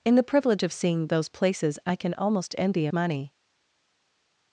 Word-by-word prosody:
"In 235 +1 +5
the 255 - +7
privilege 245 -7 +2
of 180 - -1
seeing 165 -3 -1
those 160 -1 0
places 185 -6 0
I 180 0 0
can 180 -1 -4
almost 195 -3 -1
envy 185 -5 +1
a 150 - -5
money." 155 -5 -2
180 Hz, 170 wpm, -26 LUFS, 160-200 Hz, -, the